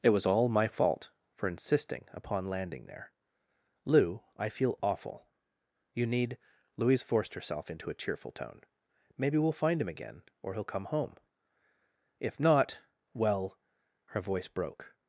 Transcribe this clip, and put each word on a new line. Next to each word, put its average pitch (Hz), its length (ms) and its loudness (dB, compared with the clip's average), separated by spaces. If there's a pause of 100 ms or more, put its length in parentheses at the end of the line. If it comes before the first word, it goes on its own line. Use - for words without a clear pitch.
"It 127 60 8
was 101 160 4
all 107 240 4
my 107 180 2
fault - 420 0 (240)
for - 140 -4
insisting - 640 -2
upon 95 380 -6
landing 90 360 -6
there. - 280 -16 (720)
Lou, 107 380 4 (140)
I 107 120 -4
feel - 320 0
awful." - 460 -4 (680)
"You 120 120 0
need." 120 320 -2 (400)
Louise 123 260 4
forced 110 300 0
herself 78 380 -8
into 82 200 -8
a 76 40 -6
cheerful - 380 -6
tone. - 300 -12 (560)
"Maybe 143 200 0
we'll 156 140 2
find 160 300 0
him 98 60 -2
again 65 340 -12 (200)
or 95 120 -8
he'll 107 100 -4
come 98 220 -6
home. 147 300 -4 (1040)
If 123 200 -6
not 147 400 4 (340)
well" 101 440 0 (480)
her - 160 -4
voice 92 260 -2
broke. - 480 -6 (140)